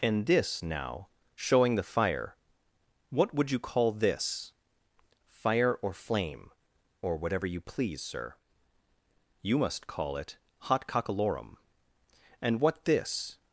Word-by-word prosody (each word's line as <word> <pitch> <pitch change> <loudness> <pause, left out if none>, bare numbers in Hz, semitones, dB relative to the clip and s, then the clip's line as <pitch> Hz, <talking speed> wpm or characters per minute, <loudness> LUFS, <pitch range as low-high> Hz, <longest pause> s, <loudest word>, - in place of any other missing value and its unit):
And 105 -2 +2
this 175 - +4
now," 75 -7 -6 0.3
showing 125 -2 +5
the 100 - +1
fire, - - 0 0.7
'what - - +2
would 145 -1 +2
you 130 - +2
call 120 -1 +2
this?"" 105 +1 0 0.8
Fire 120 +2 +3
or 100 -2 -2
flame, 95 -8 -4 0.5
or 85 - -1
whatever 90 +4 -2
you 90 -1 -3
please, 85 - -4
sir." - - -7 1.0
"You - - +2
must - - -1
call 70 -1 -4
it 70 - -8 0.2
'hot 130 0 +1
cockalorum,' 105 -3 -1 0.8
and 115 0 +1
what 160 +1 +3
this?" 160 - +1
110 Hz, 125 wpm, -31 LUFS, 90-125 Hz, 1.0 s, showing